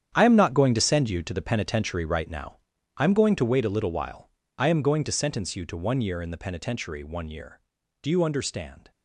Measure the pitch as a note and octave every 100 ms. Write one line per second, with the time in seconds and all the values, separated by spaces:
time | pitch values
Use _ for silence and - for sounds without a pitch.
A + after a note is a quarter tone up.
0 | _ - A3+ A3+ F3+ C#3 C3+ A2 - D3+
1 | A#2+ F2+ E2 F2+ - A2 G2 A2+ G#2+ F2+
2 | D#2+ E2 D#2+ D#2 - _ _ _ _ -
3 | D3 G3+ G#3+ F#3+ A#2 C3 A2 G#2 G2+ E2
4 | C2+ - - _ _ - C3+ E3 C#3 D3+
5 | B2+ - D3 B2+ F2 G2 E2+ F2 F#2+ C3+
6 | G#2 F2 E2+ E2+ G2 F2 - A#2+ - D2
7 | D2 E2+ D#2+ D#2 - - _ _ _ _
8 | C#3 F3+ D#3+ C#3+ - G#2 D2 C2+ _ _